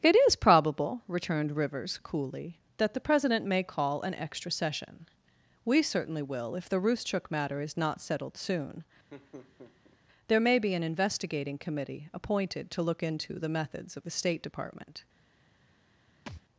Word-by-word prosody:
"It 330 +4 +9
is - - +8
probable," 155 - +6
returned 160 -5 -2
Rivers 145 +3 -2
coolly," 150 +2 -6 0.2
that 215 -1 +1
the - - -1
President 275 -7 +3
may 185 -1 +2
call 145 -5 -2
an 190 -2 -3
extra 160 +3 -7
session. 165 0 -3 0.6
We 270 +7 +5
certainly 160 - -2
will 130 -1 -5
if 180 -1 -7
the 190 -1 0
Roostchook 220 -4 0
matter 145 -2 -2
is 150 +1 -7
not 155 -2 -1
settled 145 -4 -5
soon. 165 -4 -4 1.4
There 220 -1 +6
may 245 +2 +6
be 205 -5 0
an 170 - -1
investigating 160 -4 -1
committee 150 +1 -7
appointed 195 +1 -3
to 175 - -3
look 170 0 -1
into 165 +3 -4
the 160 -2 -4
methods 160 +3 -5
of - - -11
the 170 - -10
State 170 -1 -1
Department. - - -11
170 Hz, 150 wpm, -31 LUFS, 150-195 Hz, 1.4 s, It